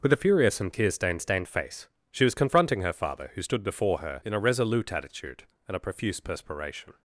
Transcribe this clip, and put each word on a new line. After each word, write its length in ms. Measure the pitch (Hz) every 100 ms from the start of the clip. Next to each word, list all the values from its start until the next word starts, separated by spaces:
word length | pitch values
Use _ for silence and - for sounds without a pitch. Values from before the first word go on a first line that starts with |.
With 100 | 139
a 60 | 143
furious 420 | 190 196 113 -
and 140 | 95
tear 160 | - 107
stained 320 | - 90 85
stained 300 | - 95 90
face, 400 | - 69 - - _ _
she 140 | -
was 100 | 127
confronting 460 | - 139 170 170 107
her 120 | 90
father 380 | - 78 69 67
who 80 | -
stood 200 | 90 123
before 360 | 98 - 104 80
her 220 | 80 67
in 80 | -
a 80 | 107
resolute 500 | 113 123 113 117 -
attitude 540 | 85 69 - 71 64 - _ -
and 80 | 92
a 20 |
profuse 400 | - - 110 90
perspiration. 760 | - 82 - 76 76 - - - _